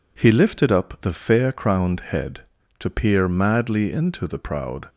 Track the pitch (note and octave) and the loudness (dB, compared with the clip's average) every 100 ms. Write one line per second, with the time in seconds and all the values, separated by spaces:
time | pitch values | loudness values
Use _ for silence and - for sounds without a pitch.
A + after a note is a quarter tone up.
0 | _ - A#2 A2+ A2+ - C3+ F#2 - - | _ 2 4 6 2 2 2 2 0 -6
1 | F#2+ E2 - A2+ C3 - A2 F#2+ F2+ F2+ | -6 -6 0 2 2 -2 0 2 0 -2
2 | - D#2 C2+ B1+ - _ _ _ F#2 - | -4 -6 -6 -12 -20 _ _ _ -6 -2
3 | G#2+ G2 F#2 F2+ G2+ A#2 A#2+ G#2+ G#2 C#2 | 2 2 2 2 2 2 0 -2 0 0
4 | F3 - E2 C#2 - D2 B1+ C2+ - | -2 -4 -8 -8 -6 -6 -6 -10 -12